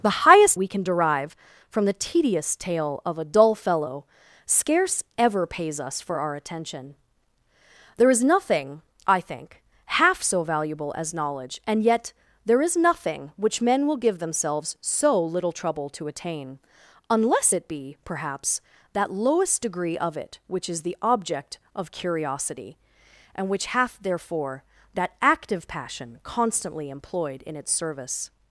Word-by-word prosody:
The 210 Hz, -2 st, +1 dB
highest 370 Hz, -, +10 dB
we 190 Hz, +1 st, -1 dB
can 195 Hz, 0 st, -4 dB
derive 165 Hz, -5 st, 0 dB, 0.3 s
from 215 Hz, -2 st, 0 dB
the 200 Hz, -, +2 dB
tedious 205 Hz, -, 0 dB
tale 155 Hz, -6 st, -4 dB
of 175 Hz, -2 st, -5 dB
a 160 Hz, -, -5 dB
dull 220 Hz, +8 st, +6 dB
fellow 155 Hz, -, -3 dB, 0.4 s
scarce 370 Hz, +5 st, +3 dB
ever 210 Hz, -7 st, +2 dB
pays 160 Hz, -3 st, -6 dB
us 135 Hz, -2 st, -6 dB
for 170 Hz, -3 st, -5 dB
our 150 Hz, -1 st, -4 dB
attention. 150 Hz, -2 st, -11 dB, 1.0 s
There 245 Hz, +2 st, +7 dB
is 250 Hz, -1 st, +4 dB
nothing, 160 Hz, -, +1 dB, 0.2 s
I 190 Hz, -1 st, +5 dB
think, -, -, -15 dB, 0.2 s
half 360 Hz, +3 st, +4 dB
so 180 Hz, -3 st, +2 dB
valuable 155 Hz, -2 st, -4 dB
as 160 Hz, +1 st, -5 dB
knowledge, 140 Hz, -4 st, -6 dB
and 220 Hz, 0 st, +1 dB
yet 235 Hz, +1 st, +2 dB, 0.3 s
there 235 Hz, +4 st, +4 dB
is 345 Hz, +3 st, +1 dB
nothing 335 Hz, -, +1 dB
which 220 Hz, +3 st, -1 dB
men 255 Hz, +4 st, +3 dB
will 305 Hz, 0 st, 0 dB
give 230 Hz, -7 st, 0 dB
themselves 155 Hz, -2 st, -2 dB
so 290 Hz, -10 st, +3 dB
little 175 Hz, +1 st, -2 dB
trouble 155 Hz, -4 st, -5 dB
to 155 Hz, -, -10 dB
attain; 150 Hz, -4 st, -9 dB, 0.5 s
unless 225 Hz, -1 st, +4 dB
it 170 Hz, -2 st, -4 dB
be, 145 Hz, -2 st, -10 dB
perhaps, 140 Hz, -3 st, -3 dB, 0.3 s
that 200 Hz, -2 st, -2 dB
lowest 310 Hz, -, +2 dB
degree 180 Hz, -7 st, -4 dB
of 170 Hz, -2 st, -4 dB
it -, -, -12 dB
which 185 Hz, 0 st, -5 dB
is 170 Hz, -2 st, -5 dB
the 175 Hz, +2 st, -6 dB
object 200 Hz, -, -1 dB, 0.2 s
of 190 Hz, -5 st, -8 dB
curiosity, 160 Hz, -6 st, -5 dB, 0.6 s
and 190 Hz, 0 st, -5 dB
which 195 Hz, -1 st, -2 dB
hath 250 Hz, 0 st, 0 dB
therefore 155 Hz, -7 st, -5 dB, 0.3 s
that 180 Hz, -3 st, -3 dB
active 250 Hz, -, +2 dB
passion 120 Hz, -3 st, -11 dB
constantly 185 Hz, -11 st, -2 dB
employed 140 Hz, -1 st, -7 dB
in 160 Hz, -, -12 dB
its 140 Hz, -, -5 dB
service. 150 Hz, -6 st, -3 dB
175 Hz, 150 wpm, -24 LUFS, 155-225 Hz, 1.0 s, highest